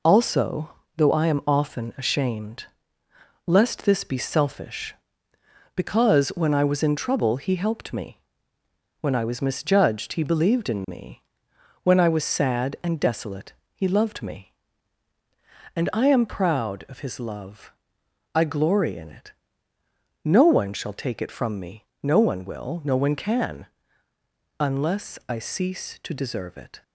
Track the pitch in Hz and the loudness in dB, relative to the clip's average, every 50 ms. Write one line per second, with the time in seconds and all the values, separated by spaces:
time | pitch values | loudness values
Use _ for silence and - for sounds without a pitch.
0 | _ 165 185 233 240 - - 139 110 - - - 156 - - _ _ _ _ - | _ 6 6 6 6 2 0 0 0 0 -4 -6 -8 -10 -14 _ _ _ _ 2
1 | 156 143 - 156 160 165 151 143 - 147 143 143 143 - - - 117 117 - - | 4 4 4 4 2 2 0 0 2 2 2 2 0 -2 -6 -8 -8 -8 -8 -6
2 | 131 - - 143 135 123 113 107 107 104 117 - - - _ _ _ _ _ _ | -4 -2 -2 0 0 -2 -2 -4 -8 -10 -12 -14 -18 -20 _ _ _ _ _ _
3 | _ _ _ _ - _ _ _ _ - 170 190 233 247 - - - 202 202 - | _ _ _ _ -20 _ _ _ _ 4 4 4 4 4 0 -2 2 2 2 2
4 | - _ 131 123 - - - 156 147 139 - - 98 - - - - - - _ | 0 _ -4 -4 -4 0 0 0 0 0 -2 -10 -14 -12 -12 -12 -12 -14 -16 _
5 | _ _ _ _ _ _ _ _ _ _ _ - _ _ _ - - - - 220 | _ _ _ _ _ _ _ _ _ _ _ -20 _ _ _ -6 -4 0 2 4
6 | 240 233 170 143 139 - - 175 165 151 147 143 147 143 143 139 156 151 147 143 | 6 6 6 6 4 2 -2 0 0 2 4 2 2 2 2 2 2 0 0 0
7 | - - 269 233 123 110 117 135 - - 185 170 185 214 226 220 - - - 107 | 0 -2 0 2 2 2 2 0 0 -2 -2 0 0 -2 -2 -4 -8 -8 -6 -6
8 | 82 - - _ _ _ _ _ _ _ _ _ _ _ _ _ _ _ _ _ | -6 -8 -14 _ _ _ _ _ _ _ _ _ _ _ _ _ _ _ _ _
9 | - 143 135 123 113 113 123 - 143 135 131 - - - 190 202 180 120 110 104 | -2 0 0 0 0 -2 -2 -2 -2 -2 -4 -4 -2 2 4 4 4 4 2 -2
10 | - - - 165 151 135 165 156 160 202 247 247 - - 110 101 95 95 95 - | -8 -6 -4 -4 0 0 0 2 2 2 2 0 0 -2 -2 -2 -4 -6 -8 -12
11 | - - - _ _ _ _ _ _ _ _ _ _ _ _ _ _ 180 180 185 | -12 -16 -18 _ _ _ _ _ _ _ _ _ _ _ _ _ _ 4 6 6
12 | 175 170 160 160 - - - - 147 131 123 120 123 139 - - - 175 170 147 | 6 4 2 0 -2 -2 -2 0 0 0 2 0 -2 -4 -4 -4 -4 -4 -2 0
13 | - 143 117 - - 107 98 92 - - _ _ _ _ _ _ 196 180 185 202 | 0 0 0 -2 -8 -8 -8 -10 -12 -16 _ _ _ _ _ _ -2 0 2 2
14 | 226 208 - - - 90 76 - - _ _ _ _ _ _ _ _ _ _ _ | 0 0 -4 -8 -8 -8 -8 -10 -14 _ _ _ _ _ _ _ _ _ _ _
15 | _ _ _ _ _ _ _ _ _ _ - - - - _ 170 170 - - 214 | _ _ _ _ _ _ _ _ _ _ -20 -20 -20 -10 _ -2 -2 -2 0 2
16 | 247 285 285 247 233 214 - - 196 175 156 131 117 107 98 98 - - 127 - | 4 4 4 4 2 0 0 0 2 2 2 2 0 -2 -4 -6 -10 -14 -12 -10
17 | - 131 - - 120 113 104 104 98 95 107 - - - _ _ _ _ _ _ | -8 -8 -8 -6 -6 -6 -6 -8 -10 -12 -14 -18 -20 -20 _ _ _ _ _ _
18 | _ _ _ _ _ _ _ 160 170 151 - 147 151 160 196 208 170 110 92 85 | _ _ _ _ _ _ _ -2 0 0 0 0 2 2 2 2 0 0 -4 -6
19 | 80 80 - - _ - _ _ _ _ _ _ _ _ _ _ _ _ _ _ | -12 -12 -16 -18 _ -20 _ _ _ _ _ _ _ _ _ _ _ _ _ _
20 | _ _ _ _ _ 151 165 220 302 349 262 131 101 98 101 - - 107 101 - | _ _ _ _ _ 4 6 6 6 6 6 4 0 0 -6 -8 -8 -8 -10 -6
21 | - 135 113 - 107 - - - 131 113 107 98 92 87 107 107 _ _ _ _ | -6 -6 -4 -4 -8 -8 -4 -4 -4 -4 -4 -6 -8 -10 -12 -16 _ _ _ _
22 | - 143 151 196 233 175 101 92 92 95 80 67 62 110 156 175 143 147 131 127 | -2 2 4 4 4 2 0 -4 -6 -10 -10 -8 -8 -8 -8 -6 -2 0 0 2
23 | 139 143 147 - - 202 226 254 196 98 76 69 - _ _ _ _ _ _ _ | 2 0 0 -2 -2 -2 -2 -2 -2 -4 -6 -12 -14 _ _ _ _ _ _ _
24 | _ _ _ _ _ _ _ _ _ _ _ _ 147 139 135 135 143 160 190 202 | _ _ _ _ _ _ _ _ _ _ _ _ -4 -2 -2 -2 -2 -2 -2 -4
25 | - - - - _ - 120 117 - - - - 185 185 185 - - - - - | -8 -12 -18 -20 _ -8 -8 -8 -8 -10 -6 -4 -4 -4 -4 -8 -12 -14 -16 -16
26 | - - 151 127 139 123 - 104 92 90 _ 69 65 - - - _ _ | -10 -10 -6 -6 -6 -6 -6 -8 -8 -8 _ -16 -18 -18 -20 -20 _ _